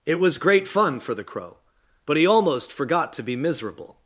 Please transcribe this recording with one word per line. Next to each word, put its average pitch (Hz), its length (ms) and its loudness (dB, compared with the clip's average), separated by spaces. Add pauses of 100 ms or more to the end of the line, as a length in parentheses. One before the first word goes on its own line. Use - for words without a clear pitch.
It 160 160 -2
was 180 200 2
great 190 280 2
fun 175 320 0
for 123 140 -6
the 101 100 -6
Crow, 90 340 -14 (500)
but 147 100 0
he 160 80 4
almost 185 480 2
forgot 156 400 -2
to 117 100 -6
be 123 120 -4
miserable. 117 680 -6